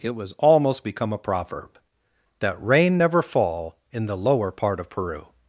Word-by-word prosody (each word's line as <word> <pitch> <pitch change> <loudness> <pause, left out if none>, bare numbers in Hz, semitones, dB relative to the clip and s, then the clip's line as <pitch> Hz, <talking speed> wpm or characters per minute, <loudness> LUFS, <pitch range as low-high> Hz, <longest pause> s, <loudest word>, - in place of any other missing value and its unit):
It 120 +1 -5
was 100 -3 -10
almost 145 -4 +5
become 110 +1 -5
a - - -4
proverb, 90 -3 -7 0.6
that - - -3
rain 165 - +4
never 170 0 +4
fall 85 - -2
in 115 -3 -5
the 100 -2 -5
lower 105 0 +1
part 100 -1 -3
of 90 - -11
Peru. - - -8
110 Hz, 175 wpm, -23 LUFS, 95-140 Hz, 0.6 s, almost